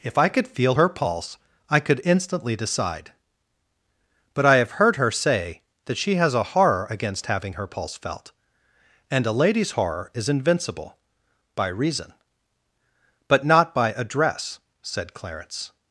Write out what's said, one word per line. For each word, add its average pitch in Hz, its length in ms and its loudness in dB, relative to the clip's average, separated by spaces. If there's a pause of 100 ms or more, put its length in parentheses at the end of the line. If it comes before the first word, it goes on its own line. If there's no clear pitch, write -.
If - 140 -2
I 151 120 4
could 254 180 0
feel 127 280 0
her 160 160 4
pulse, 85 480 -6 (320)
I 151 100 4
could 143 260 2
instantly 175 500 0
decide; 92 580 -6 (1200)
but 139 120 0
I 135 120 8
have 120 160 2
heard 214 220 4
her 127 160 0
say 92 500 -2 (240)
that - 120 -4
she 202 180 -2
has 170 180 2
a 117 100 2 (120)
horror 120 340 4
against 104 380 -6
having 98 260 -4
her 98 140 -8
pulse 87 300 -10
felt, - 340 -12 (800)
and 131 160 0
a 110 60 0
lady's 196 380 2
horror 90 420 -4
is 113 160 -4
invincible, 139 680 -2 (580)
by 98 120 -2
reason" 120 460 -4 (1120)
"But 135 180 4
not 165 300 4
by 117 200 0
address," 123 680 -4 (240)
said 87 300 -10
Clarence. - 600 -14 (180)